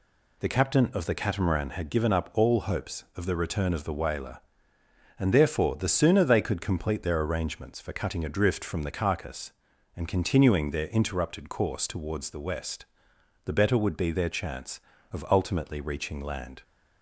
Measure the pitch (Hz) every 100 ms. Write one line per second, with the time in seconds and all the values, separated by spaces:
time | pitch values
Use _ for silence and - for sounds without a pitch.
0 | _ _ _ _ 98 127 131 135 123 98
1 | 87 85 104 92 87 78 69 92 78 117
2 | 113 95 - - 113 117 - 82 - -
3 | - - 87 85 82 - 92 82 78 73
4 | 80 73 65 62 _ _ _ _ _ _
5 | _ - 95 120 151 - 78 76 90 -
6 | 151 196 151 113 - 92 - 90 - 107
7 | 87 82 78 82 80 - 65 - - -
8 | 98 90 78 87 101 - - 87 76 -
9 | 104 90 - - - _ _ _ _ -
10 | 85 90 85 135 139 90 76 76 78 110
11 | 107 92 85 - 73 - 92 64 - 92
12 | 78 78 71 76 78 78 - - - _
13 | _ _ _ _ - 80 104 123 104 78
14 | 87 82 85 - 85 65 - - _ _
15 | _ 85 - 98 - 87 73 76 71 73
16 | - 73 71 71 62 65 _ _ _ _